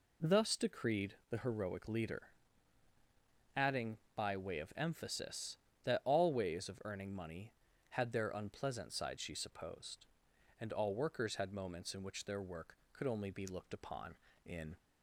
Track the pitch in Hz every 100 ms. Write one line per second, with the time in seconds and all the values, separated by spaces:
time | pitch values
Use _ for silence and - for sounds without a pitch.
0 | _ _ 160 202 220 - 226 - 120 107
1 | 98 - _ 110 127 107 92 90 - 110
2 | 110 76 - - _ _ _ _ - _
3 | - _ _ _ _ 139 139 135 113 107
4 | _ - 104 98 95 82 82 - 160 160
5 | - - - - - - _ _ - 123
6 | 123 147 175 127 95 85 - 92 107 98
7 | 98 98 80 82 110 _ _ _ _ -
8 | 123 117 107 104 104 - 139 117 67 -
9 | 67 67 - 76 - - 85 - - -
10 | - _ _ _ - - 113 - 104 101
11 | 156 - 110 - 98 101 95 87 101 98
12 | 95 - - 101 92 85 - - _ -
13 | 139 110 98 95 95 92 - 107 - -
14 | 85 85 - - - 85 78 - _ _